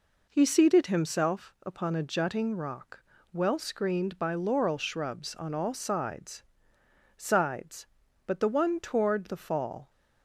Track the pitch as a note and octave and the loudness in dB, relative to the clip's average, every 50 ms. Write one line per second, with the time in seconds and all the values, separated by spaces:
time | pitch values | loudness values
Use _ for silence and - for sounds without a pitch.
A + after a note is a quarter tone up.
0 | _ _ _ _ _ _ _ D4 C#4+ - - - D#4+ D#4+ - F4+ - - G3 E3+ | _ _ _ _ _ _ _ 4 4 6 8 6 8 8 8 6 6 4 0 0
1 | D#3+ - - E3+ D#3 D#3+ F3+ G3 - - _ _ - - - - F#3 E3 E3 D#3+ | 0 0 0 0 2 2 0 -2 -8 -20 _ _ -12 -12 -8 -4 -2 -2 0 -2
2 | D3+ C#3 - E3+ E3 E3+ - A3 A3 A3+ A3 F#3 D3+ C#3+ B2+ B2 - _ - - | -2 -2 -2 -2 -2 0 0 -2 -2 -2 -2 -4 -6 -6 -8 -10 -14 _ -20 -20
3 | _ _ _ _ _ _ - E3+ F3 G3 C4+ D#4+ - - - - G3+ F#3 F#3 F3+ | _ _ _ _ _ _ -4 0 0 2 0 0 -4 -10 -6 -2 -2 0 0 0
4 | F3+ G3 F3+ - E3+ E3 E3+ E3+ F3+ G3+ B3 C#4+ B3 F3+ D3+ C#3+ - - - D#3+ | 0 -2 -2 -4 -4 -2 -2 -2 0 0 2 2 2 2 0 -2 -4 -6 -4 -4
5 | D3+ C3 A#2 - D3 - - - D#3+ D#3 D3+ D3+ E3 A3 C4 - - - G#3 F3 | -4 -4 -6 -8 -10 -12 -10 -8 -8 -6 -4 -2 -2 -4 -4 -6 -4 -4 -2 -2
6 | C3+ A2+ E2+ - - - - - _ _ _ _ _ _ _ _ _ _ _ _ | -2 -4 -6 -10 -14 -16 -18 -18 _ _ _ _ _ _ _ _ _ _ _ _
7 | _ _ _ _ - - G#3+ F#3+ E3 C#3+ C3 - - D#3+ - - - _ _ _ | _ _ _ _ 0 2 4 4 4 2 -2 -8 -10 -14 -18 -18 -18 _ _ _
8 | _ _ _ _ _ - F#3+ - A3 G#3+ A3+ C#4+ E4 E4+ F4 E4 - - - A3+ | _ _ _ _ _ -6 -2 0 0 2 2 2 2 2 0 -2 -4 -2 0 2
9 | G#3+ G#3 G#3 G#3+ F#3 - F#3+ - - - E3 D3+ C3 A#2 B2 B2+ C#3 _ _ _ | 2 2 0 -2 -4 -8 -10 -10 -4 -2 -2 -2 -2 -4 -6 -12 -14 _ _ _
10 | _ _ _ _ | _ _ _ _